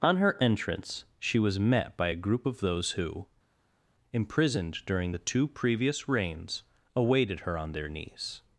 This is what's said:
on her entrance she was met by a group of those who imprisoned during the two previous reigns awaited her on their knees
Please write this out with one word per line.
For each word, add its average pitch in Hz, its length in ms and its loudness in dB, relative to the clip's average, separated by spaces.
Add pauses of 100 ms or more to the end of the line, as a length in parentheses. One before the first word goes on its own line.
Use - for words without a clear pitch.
on 175 140 6
her 196 240 4
entrance 101 640 0 (140)
she - 180 0
was 104 220 4
met 110 360 2
by 87 140 0
a 82 80 0
group 101 320 -2
of 127 140 -4
those 87 320 0
who - 340 -4 (880)
imprisoned 110 720 0
during 90 280 0
the 87 100 -4
two 131 260 0
previous 127 640 -2
reigns 90 560 -2 (320)
awaited 120 440 2
her 87 160 -4
on 78 160 -6
their 76 160 -6
knees - 540 -10 (160)